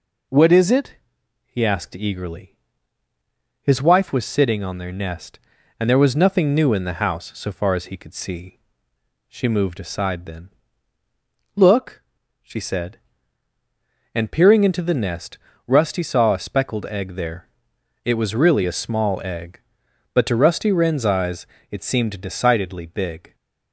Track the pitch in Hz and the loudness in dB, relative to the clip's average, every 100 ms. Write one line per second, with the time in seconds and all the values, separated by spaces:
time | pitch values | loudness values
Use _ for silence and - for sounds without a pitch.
0 | _ _ _ 135 165 180 175 262 - - | _ _ _ 4 6 6 6 0 0 -20
1 | _ _ _ _ _ - 110 95 - 92 | _ _ _ _ _ -2 0 0 -4 -6
2 | 104 92 90 85 98 _ _ _ _ _ | -6 -4 -8 -10 -14 _ _ _ _ _
3 | _ _ _ _ _ _ - 135 143 180 | _ _ _ _ _ _ -2 2 4 4
4 | 190 131 - - 127 107 95 92 90 92 | 2 -4 -4 0 0 0 -6 -8 -8 -6
5 | 98 85 - - _ _ _ _ 117 131 | -6 -6 -12 -20 _ _ _ _ 0 4
6 | 139 127 190 190 147 147 151 101 90 87 | 4 4 2 2 0 2 2 2 -2 -2
7 | 104 85 - - 107 - 101 92 - 95 | -4 -4 -10 -10 -10 -2 -2 -2 -4 -14
8 | 82 - - 87 90 _ _ _ _ _ | -14 -12 -8 -8 -10 _ _ _ _ _
9 | _ _ _ - 123 107 95 87 92 - | _ _ _ -4 -2 0 0 -4 -10 -4
10 | 98 90 87 82 90 _ _ _ _ _ | -4 -4 -10 -14 -18 _ _ _ _ _
11 | _ _ _ _ _ - 185 240 - - | _ _ _ _ _ 4 6 6 0 -20
12 | _ _ _ _ _ 107 - 92 87 - | _ _ _ _ _ -10 -6 -6 -6 -12
13 | _ _ _ _ _ _ _ _ _ _ | _ _ _ _ _ _ _ _ _ _
14 | _ 113 110 - 185 220 202 180 165 151 | _ -6 -4 4 6 6 4 0 -2 -2
15 | 98 85 - - _ _ - 135 160 - | -2 -4 -10 -20 _ _ 2 2 2 -6
16 | 165 131 113 95 - 135 131 107 98 101 | -2 2 2 0 -2 -4 -2 -6 -6 -6
17 | 95 90 82 82 _ _ _ _ _ _ | -6 -6 -6 -8 _ _ _ _ _ _
18 | 120 113 107 110 170 123 90 - - 110 | -4 -2 -2 2 2 2 0 -4 -6 -2
19 | 107 92 92 85 85 - _ _ _ _ | -2 -2 -6 -8 -10 -18 _ _ _ _
20 | _ - 120 117 151 - 214 185 165 151 | _ -2 0 2 2 2 0 2 0 0
21 | 110 95 90 87 - _ _ 104 - 127 | 0 0 -2 -6 -12 _ _ -12 -4 -2
22 | 113 98 92 - 123 117 92 90 82 - | -2 -4 -10 0 2 2 -2 -8 -8 -4
23 | 90 82 - _ _ _ _ | -4 -6 -16 _ _ _ _